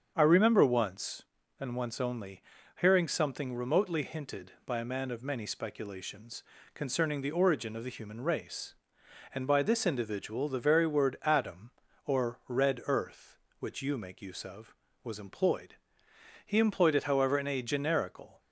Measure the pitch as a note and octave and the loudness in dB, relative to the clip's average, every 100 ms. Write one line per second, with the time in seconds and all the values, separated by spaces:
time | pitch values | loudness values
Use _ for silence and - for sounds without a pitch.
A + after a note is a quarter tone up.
0 | _ F3+ D#3 F3+ A3+ A3 C#3 B2 G#2 F#2+ | _ 4 6 8 8 6 6 6 2 -4
1 | - - _ _ _ _ C3 B2 A#2+ - | -12 -12 _ _ _ _ -6 -4 -4 -4
2 | B2 A#2+ G2 F#2+ _ - - - F3+ F#3+ | -4 -4 -8 -12 _ -20 -20 0 4 4
3 | E3+ - D3 C3 C3 B2 B2 D#3+ G3 D#3+ | 2 0 -2 -2 -6 -4 2 2 2 -4
4 | C3+ D#3+ C#3 G2+ F2+ - - A#2 A#2 C3 | -4 -8 -8 -10 -12 -18 -6 -6 -4 -6
5 | C3 A#2 C3 C3 G#2 - A2 - G#2 F#2+ | -4 -6 -6 -6 -6 -8 -8 -8 -10 -8
6 | - G2 A#2 - _ - - - C#3 - | -12 -14 -16 -16 _ -20 -20 -10 -6 -2
7 | D#3 C#3+ C3+ E3 F#3 C#3+ A2+ A2+ B2 - | 0 0 -2 2 2 2 -4 -6 -8 -10
8 | G#2 A2 C#3+ C#3 F2 - - _ _ _ | -10 -6 -2 -2 -6 -14 -14 _ _ _
9 | _ - - C3 C3 C#3+ C#3+ A#3 F#3 C3 | _ -20 -10 -6 2 2 4 2 0 0
10 | G#2+ G#2 - A2 C#3+ C3 C3+ D#3+ E3 D3 | -2 -4 -4 -4 -2 0 4 4 4 2
11 | C#3 B2+ D#3 D3+ G#2 F2 A2 _ _ _ | 2 0 2 2 0 -12 -18 _ _ _
12 | - C3+ A#2+ A#2 - B2 C3+ B2+ - B2+ | -2 0 0 -4 -4 0 2 0 0 -2
13 | F#2 - - _ _ _ A2+ - C3+ C3+ | -2 -12 -20 _ _ _ -10 -6 -4 -4
14 | F#2 F2+ G2 F2 G2 G2 A2+ _ _ _ | -6 -12 -12 -10 -12 -14 -18 _ _ _
15 | A#2+ G#2 G2 - F#3+ G#2 F2+ - _ _ | -10 -10 -12 0 0 0 -6 -20 _ _
16 | _ _ - - _ G#3 A3+ - E3+ C#3+ | _ _ -20 -20 _ 0 0 4 4 4
17 | D3 C#3 C3+ C#3+ C#3 C#3 A#2+ C#3 C#3+ D#3+ | 0 0 2 0 -2 -4 -2 -2 0 0
18 | F#2 - F2 - _ | -2 -8 -18 -20 _